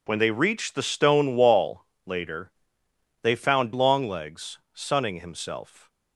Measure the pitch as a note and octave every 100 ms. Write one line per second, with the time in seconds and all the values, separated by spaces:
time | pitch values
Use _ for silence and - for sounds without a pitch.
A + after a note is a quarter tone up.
0 | - G#2+ A2+ A2 F#3 A3 - C#3+ - -
1 | D3 D3 C#3 A#2+ B2 G#2 D2 A1+ _ _
2 | - F2+ E2 D#2+ F#2+ _ _ _ _ _
3 | _ _ A#2 A#2+ - C#3 A#2+ B2 C3 C#3
4 | B2 F2+ D#2 E2+ - - _ - - C#3+
5 | A#2 F2 E2+ D#2 - C#2 - _ _ _
6 | _